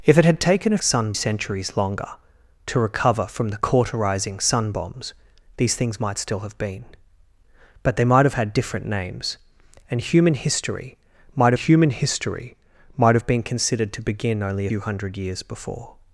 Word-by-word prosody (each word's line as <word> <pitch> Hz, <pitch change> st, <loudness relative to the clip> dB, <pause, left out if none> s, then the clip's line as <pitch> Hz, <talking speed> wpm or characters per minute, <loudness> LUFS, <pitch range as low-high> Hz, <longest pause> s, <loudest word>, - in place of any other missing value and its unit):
If 150 Hz, +1 st, +7 dB
it 170 Hz, -, +8 dB
had 170 Hz, -1 st, +5 dB
taken 190 Hz, +5 st, +3 dB
a 205 Hz, -, +2 dB
sun 115 Hz, -4 st, +2 dB
centuries 105 Hz, -2 st, -3 dB
longer 100 Hz, -1 st, -2 dB, 0.6 s
to -, -, 0 dB
recover -, -, +1 dB
from 115 Hz, -3 st, -4 dB
the 105 Hz, -, -6 dB
cauterizing 105 Hz, -4 st, 0 dB
sun 110 Hz, -3 st, +2 dB
bombs, 105 Hz, +7 st, -8 dB, 0.4 s
these 120 Hz, -4 st, +2 dB
things 115 Hz, -5 st, -3 dB
might 105 Hz, -1 st, -3 dB
still 110 Hz, -4 st, -4 dB
have 105 Hz, 0 st, -11 dB
been. 105 Hz, +2 st, -7 dB, 1.0 s
But -, -, 0 dB
they 120 Hz, -, +2 dB
might 130 Hz, +3 st, +7 dB
have 140 Hz, -, +2 dB
had 110 Hz, -4 st, -2 dB
different 130 Hz, -, -2 dB
names, 100 Hz, -5 st, -5 dB, 0.5 s
and 120 Hz, -, -2 dB
human 170 Hz, +3 st, +4 dB
history 150 Hz, +2 st, -3 dB, 0.4 s
might 120 Hz, 0 st, +5 dB
human 160 Hz, +3 st, +5 dB
history 135 Hz, +4 st, -3 dB, 0.4 s
might 115 Hz, 0 st, +6 dB
have 115 Hz, -, 0 dB
been 120 Hz, -2 st, +1 dB
considered 115 Hz, -2 st, -1 dB
to 120 Hz, -, -8 dB
begin 110 Hz, -1 st, -3 dB
only 100 Hz, 0 st, -3 dB
few 105 Hz, 0 st, -3 dB
hundred 100 Hz, -2 st, -7 dB
years 95 Hz, -1 st, -6 dB
before. -, -, -12 dB
115 Hz, 165 wpm, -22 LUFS, 100-125 Hz, 1.0 s, it